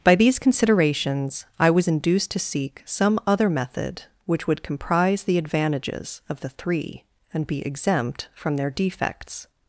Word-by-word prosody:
By 180 0 +9
these 240 +7 +5
considerations 150 - +2
I 165 - +7
was 175 +2 +4
induced 170 +4 +2
to 200 - -2
seek 140 -5 -4
some 205 +2 +2
other 200 +1 +4
method 130 -7 -4 0.2
which 170 0 -2
would 155 -1 0
comprise 175 +6 +1
the 180 -2 +2
advantages 155 -3 -3
of 150 - -6
the 135 - -7
three 165 +4 -5 0.3
and 155 -2 -2
be 145 -3 -4
exempt 140 -2 -2
from 155 -3 -3
their 140 0 -1
defects. 190 +6 -4
165 Hz, 155 wpm, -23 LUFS, 140-190 Hz, 0.3 s, By